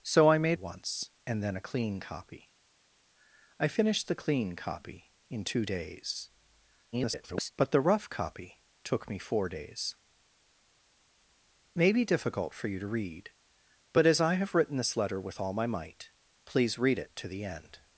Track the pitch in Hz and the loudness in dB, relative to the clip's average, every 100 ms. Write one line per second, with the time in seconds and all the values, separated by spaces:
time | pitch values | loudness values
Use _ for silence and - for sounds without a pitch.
0 | - - 156 156 160 170 95 92 - - | 6 8 8 8 4 0 -4 -10 -8 -8
1 | - _ - 110 101 92 - 131 113 98 | -10 _ -6 -2 -2 -4 -4 -2 -2 -4
2 | - 78 - - - _ _ _ _ _ | -8 -12 -12 -18 -20 _ _ _ _ _
3 | _ _ _ _ _ _ 151 - 214 208 | _ _ _ _ _ _ 0 4 2 2
4 | - 175 - 143 98 87 - 85 - 92 | -2 -2 0 0 0 -4 -6 -6 -10 -16
5 | _ _ _ 117 92 123 101 92 82 90 | _ _ _ -6 -2 -2 0 -2 -4 -10
6 | - - - _ _ _ _ _ _ 120 | -10 -10 -12 _ _ _ _ _ _ -4
7 | 117 85 - 90 - - 139 143 147 208 | -4 -4 -6 -6 -6 -2 2 4 4 0
8 | - - 82 - 90 - _ _ - 123 | -2 -6 -6 -6 -16 -18 _ _ -4 -4
9 | - 98 - 110 92 82 73 - - - | -4 -10 -2 -2 -2 -6 -10 -10 -10 -10
10 | _ _ _ _ _ _ _ _ _ _ | _ _ _ _ _ _ _ _ _ _
11 | _ _ _ _ _ _ _ 170 175 226 | _ _ _ _ _ _ _ 4 4 6
12 | 233 170 - 104 82 - 107 95 101 113 | 2 2 0 -2 -4 -4 -4 -4 -4 -4
13 | 95 80 - _ _ _ _ _ _ - | -4 -8 -16 _ _ _ _ _ _ 4
14 | 160 156 165 185 196 170 - 139 117 - | 6 6 2 2 2 2 2 0 -2 0
15 | 101 98 95 - 95 101 117 101 80 - | -2 -2 -6 -4 -4 -2 -2 -4 -6 -14
16 | - _ _ _ - 135 120 113 131 127 | -20 _ _ _ -2 2 2 2 2 2
17 | - - 95 95 101 80 - - _ | -4 -10 -10 -8 -8 -10 -14 -20 _